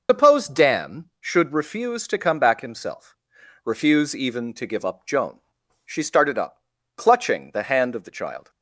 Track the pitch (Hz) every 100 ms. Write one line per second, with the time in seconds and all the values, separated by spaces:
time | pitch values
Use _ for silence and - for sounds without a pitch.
0 | - 240 294 285 - 131 143 104 73 120
1 | 165 _ - 175 156 151 147 214 240 233
2 | - - 175 160 123 113 120 113 92 -
3 | _ _ _ _ - _ - 110 151 151
4 | 147 - 131 120 117 113 113 107 95 92
5 | - 139 87 52 _ _ _ _ - -
6 | 151 160 147 110 87 _ _ _ _ -
7 | 220 240 - 90 69 104 104 135 123 113
8 | 87 - 80 65 _ _